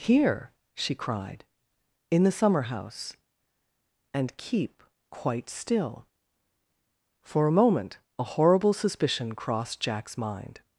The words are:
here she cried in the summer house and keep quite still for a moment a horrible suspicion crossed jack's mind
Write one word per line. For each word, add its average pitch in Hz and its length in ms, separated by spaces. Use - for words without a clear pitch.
here 233 500
she - 220
cried - 500
in 170 140
the 190 80
summer 185 320
house 107 520
and 135 200
keep - 460
quite 123 360
still - 600
for 151 240
a 151 60
moment 175 480
a 127 60
horrible 185 500
suspicion 131 600
crossed 113 440
jack's - 380
mind 107 460